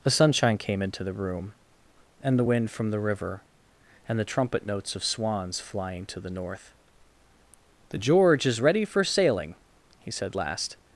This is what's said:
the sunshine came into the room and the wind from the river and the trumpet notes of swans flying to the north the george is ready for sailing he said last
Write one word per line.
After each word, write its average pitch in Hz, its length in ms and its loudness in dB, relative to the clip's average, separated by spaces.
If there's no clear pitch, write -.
the 135 80 2
sunshine 131 460 6
came 98 240 -2
into 95 220 -4
the 95 100 -4
room 95 400 -6
and 131 140 4
the 123 60 4
wind 120 300 2
from 110 200 -4
the 107 100 -2
river 98 400 -4
and 113 120 0
the 107 60 0
trumpet 123 400 0
notes 101 300 -4
of 95 80 -8
swans 104 560 -2
flying 92 480 -8
to - 140 -10
the 90 100 -10
north 90 400 -10
the - 80 -6
george 156 480 4
is 113 140 2
ready 185 240 4
for 196 180 0
sailing 107 520 2
he - 100 -12
said - 260 -6
last - 420 -4